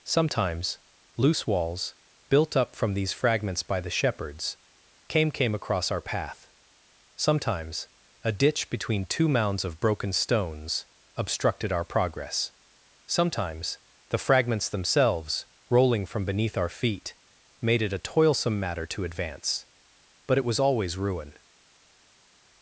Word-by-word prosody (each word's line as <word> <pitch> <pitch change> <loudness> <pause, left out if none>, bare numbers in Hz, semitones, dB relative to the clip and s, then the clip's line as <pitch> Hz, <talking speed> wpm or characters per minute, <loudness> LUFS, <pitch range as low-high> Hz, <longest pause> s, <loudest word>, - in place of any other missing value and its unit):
Sometimes, 110 - 0 0.4
loose 140 +6 +3
walls, 90 -3 -1 0.3
built 150 +3 +4
up 130 -3 +2
from 105 -3 -1
these 95 -1 -1
fragments 105 -7 +1
by 95 +1 -2
the 90 - -7
shepherds, 75 -2 -1 0.5
came 155 -1 +4
came 125 -7 +1
across 105 - -1
our - - 0
path; - - -7 0.7
sometimes, 105 - 0 0.3
a 115 - +1
ditch 140 +8 +2
between 110 -5 -2
two 160 - +2
mounds 105 -9 +2
of 85 -3 -7
broken 105 -3 +1
stones, 85 -7 0 0.3
obstructed - - 0
our - - 0
progress; - - -1 0.5
sometimes, 100 - -1 0.3
the - - 0
fragments 120 -6 +3
themselves, 85 -5 +2 0.2
rolling 120 -4 +5
from 100 +3 -4
beneath 105 +3 -1
our 85 -2 +1
feet, 110 -6 -3 0.5
made 115 0 +3
it 105 -2 0
a 95 - -5
toilsome 150 -8 +4
matter 85 -4 -4
to 95 - -4
advance; 85 -4 -3 0.6
but 130 - +4
it 135 - +2
was 120 +1 +1
always 110 -10 +2
ruin. 95 -7 -4
105 Hz, 130 wpm, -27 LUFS, 90-125 Hz, 0.7 s, rolling